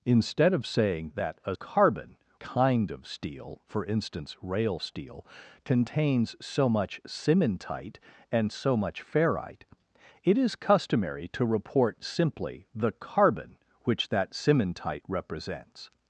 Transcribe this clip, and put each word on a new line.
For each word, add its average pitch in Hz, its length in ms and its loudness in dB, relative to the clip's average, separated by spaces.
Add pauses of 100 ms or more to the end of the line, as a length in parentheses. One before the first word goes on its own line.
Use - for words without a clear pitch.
Instead 123 460 4
of 151 140 0
saying 82 480 0
that 87 320 -4
a 98 100 -2
carbon - 640 0 (220)
kind 123 500 0
of 69 160 -10
steel, 80 640 -12
for 101 180 -4
instance 98 560 -4
rail 95 380 -2
steel, - 480 -12 (380)
contains 127 760 0
so - 280 0
much 107 360 0
cementite 110 920 0 (340)
and 110 220 2
so 131 240 0
much 95 260 -2
ferrite, 151 600 -2 (600)
it - 140 4
is 262 180 2
customary 87 760 0
to - 120 0
report 110 600 0
simply 82 680 -4
the 110 200 0
carbon 120 640 0 (260)
which - 260 -2
that 95 220 0
cementite 90 800 0
represents. 82 800 -8 (180)